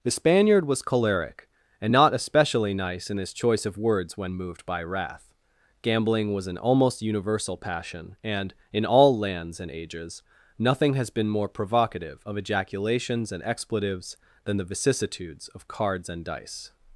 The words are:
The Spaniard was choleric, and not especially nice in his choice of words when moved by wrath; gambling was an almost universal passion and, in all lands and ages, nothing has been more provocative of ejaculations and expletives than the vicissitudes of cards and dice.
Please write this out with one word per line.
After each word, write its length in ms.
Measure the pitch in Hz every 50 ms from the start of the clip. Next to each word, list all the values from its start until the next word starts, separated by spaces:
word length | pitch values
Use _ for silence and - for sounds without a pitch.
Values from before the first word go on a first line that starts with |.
| _
The 80 | 123
Spaniard 560 | - - _ 160 175 196 208 214 208 196 160
was 140 | 139 135 -
choleric, 640 | - - 135 123 117 107 98 90 80 - - - _ _ _ _ _ _ _ _
and 140 | 101 110
not 220 | 110 131 151 147 -
especially 600 | 127 - - - 147 151 - - 120 107 101 98
nice 360 | 98 95 90 90 90 - -
in 80 | 104
his 160 | 98 95 - -
choice 320 | - - 120 113 101 -
of 120 | 107 92
words 380 | 104 107 113 110 95 90 80 -
when 160 | - 95 92
moved 340 | 92 90 92 90 85 - -
by 160 | - 90 87
wrath; 520 | 85 85 92 95 87 71 71 - - _ _ _ _ _ _ _ _ _ _ _
gambling 520 | - 117 113 113 110 113 113 110 107 104 101
was 140 | 98 92
an 100 | 92 90
almost 440 | - - 120 131 135 135 127 - -
universal 560 | 110 110 107 104 92 107 107 104 - - 90
passion 580 | - - 101 87 82 80 - - 85 80 90 95 _ -
and, 300 | 110 104 98 98 92 - _ _ _
in 140 | - 107 110
all 340 | - 113 131 143 143 127 107
lands 400 | 104 98 92 85 82 85 82 -
and 100 | 92 82
ages, 520 | 71 82 82 80 82 82 85 85 - - _ _ _ _ _ _ _
nothing 360 | - 110 123 139 - 156 147 135
has 160 | 135 120 104
been 180 | _ 113 107
more 220 | 107 104 107 104 98
provocative 760 | _ - 107 92 113 120 117 110 - 90 85 76 67 - _
of 100 | 110 101
ejaculations 960 | 104 98 104 107 98 95 - - 98 101 110 117 123 - - 123 117 113 101
and 100 | 98 85
expletives 760 | - 110 117 - - _ 117 104 98 101 95 92 - - - _ _ _ _ _ _
than 140 | 98 101 98
the 100 | 92 87
vicissitudes 800 | 98 - - 139 123 - 107 - - - 90 85 73 - - - _
of 120 | 101 -
cards 440 | - - - 110 101 95 92 85 -
and 160 | 87 85 82
dice. 460 | 85 78 62 - - - - - - _ _ _ - -